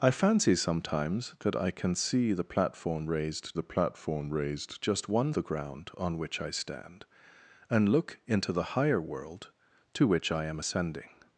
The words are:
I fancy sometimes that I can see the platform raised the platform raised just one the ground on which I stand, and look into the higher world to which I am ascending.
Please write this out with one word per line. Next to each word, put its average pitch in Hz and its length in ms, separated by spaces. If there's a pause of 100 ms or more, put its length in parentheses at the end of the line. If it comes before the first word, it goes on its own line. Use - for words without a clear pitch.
I 131 60
fancy 190 460
sometimes 82 840
that 104 140
I 92 140
can 90 240
see 120 400
the 87 100
platform 82 600
raised 78 500
the 82 100
platform 76 680
raised 73 540
just - 280
one 123 240
the - 100
ground 73 540
on 87 220
which 80 240
I 78 80
stand, 73 560 (640)
and 107 180
look 143 400
into 104 240
the 85 240
higher 135 240
world 78 500 (440)
to 147 120
which 87 260
I 80 120
am 78 160
ascending. 80 520 (280)